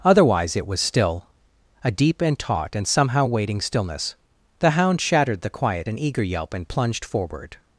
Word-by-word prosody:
Otherwise 135 - +6
it - - -2
was 95 -3 -2
still, 85 +2 +1 0.6
a - - +1
deep 155 - +1
and 155 -5 +1
taut - - -3
and 100 -2 -3
somehow 140 +2 +4
waiting 110 -4 -2
stillness. 90 - -3 0.4
The 165 -2 +5
hound 180 +2 +3
shattered 140 - +2
the - - -5
quiet 85 +4 -3
an 110 0 -5
eager 135 -6 -2
yelp 85 -4 -5
and 90 -3 -7
plunged 120 0 -2
forward. - - -7
115 Hz, 175 wpm, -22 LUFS, 95-150 Hz, 0.6 s, Otherwise